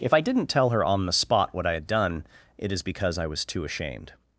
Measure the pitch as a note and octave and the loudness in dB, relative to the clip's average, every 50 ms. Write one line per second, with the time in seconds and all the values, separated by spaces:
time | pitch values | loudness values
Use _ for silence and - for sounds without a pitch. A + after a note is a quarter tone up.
0 | A#2+ B2 D#3 D#3 D#3 A#3 C4 B3+ E3+ - - D3 C3 B2 A#2+ A2 D#2+ E2+ G2 G2 | 4 4 4 4 4 4 2 0 0 2 2 4 4 4 4 2 2 2 2 2
1 | F#2+ F2+ F2 - - - A#2 G#2 F2+ - - F2+ F2 F2 E2+ D#2+ D2+ - G#2+ A2 | 0 0 0 -2 2 4 4 4 4 2 -2 -2 -2 0 -2 -2 -2 -2 0 0
2 | G2+ F2+ E2+ D#2 D#2 - - - - _ _ - F2+ G2 G2 F2+ - F#2+ F2 - | 2 0 -2 -4 -8 -12 -20 -20 -20 _ _ -8 -6 -4 -4 -4 -4 -6 -4 -2
3 | G2+ F2+ E2 F2 E2 D#2 D#2 D2+ - - - F#2+ D#2 D2 - - E2+ D2 B1 G#1 | -2 -2 -2 -2 -4 -4 -4 -6 -8 -6 -6 -6 -6 -6 -6 -6 -6 -8 -8 -10
4 | G1+ - - _ _ _ _ | -14 -16 -20 _ _ _ _